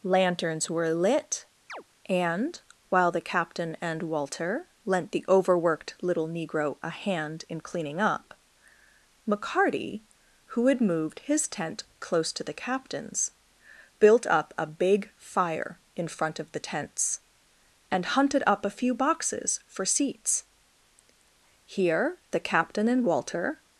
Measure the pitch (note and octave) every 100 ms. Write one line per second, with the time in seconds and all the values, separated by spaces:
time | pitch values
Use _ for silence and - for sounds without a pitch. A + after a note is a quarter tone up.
0 | F#3+ F3+ F#3 F3 E3+ D#3+ - E3 E3 E3
1 | F#3 D4 - - - _ _ - - _
2 | - F#3 E3+ F3 C#4+ - _ _ _ F#3
3 | F3+ E3+ - F3+ E3 - E3+ D#3+ F3 D#3+
4 | E3 D#3 C#3 - E3 B3+ F4+ _ - F#3
5 | D#3+ - - F#3+ F#3 F3+ E3 D#3 - -
6 | F3+ E3+ D#3+ E3 D#3 D#3 D3 - E3 -
7 | G3+ F3 D3+ D#3+ - E3 - F3+ D3+ D#3
8 | G#3 D3+ - - _ _ - _ _ _
9 | _ _ - G#3 - E4+ F#4+ E3 - A3
10 | _ _ _ _ _ - B3 B3+ G#3+ E3
11 | D#3 - - D4+ - - E3 G#3+ - _
12 | - E3+ D#3+ - - - - C4 - C#3
13 | - - - _ _ _ - - - _
14 | G#3+ A#3 - E3 - - D#3 D#3 F#3 G3+
15 | G3 _ - G3+ F3 D#3+ - - _ -
16 | E3 - D#3 D#3 D3+ C#3+ - D#3+ - -
17 | - - _ _ _ _ _ _ _ F3
18 | F3+ C4+ C#4 C#4 - G3+ G3+ - B3 B3+
19 | C4+ E4 - - - - _ - A#3 -
20 | C#4 - - - - _ _ _ _ _
21 | _ _ _ _ _ _ _ - F3 D#3+
22 | C4 F4+ _ F3+ - E3+ E3+ - A3 B3+
23 | A#3 C#3+ - E3 G3+ D#4 _